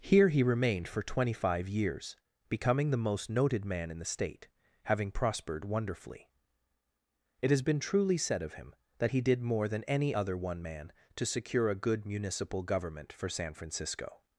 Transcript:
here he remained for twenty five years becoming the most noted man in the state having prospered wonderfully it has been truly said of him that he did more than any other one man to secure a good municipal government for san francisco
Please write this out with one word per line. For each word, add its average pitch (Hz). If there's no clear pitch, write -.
here 196
he 147
remained 120
for 107
twenty 123
five 90
years 101
becoming 131
the 120
most 104
noted 120
man 87
in 82
the 82
state -
having 104
prospered 90
wonderfully 101
it 131
has 139
been 151
truly 190
said 101
of 78
him 62
that 117
he 131
did 123
more 110
than 107
any 143
other 95
one 87
man 80
to 123
secure 113
a 101
good 110
municipal 101
government 87
for -
san 80
francisco -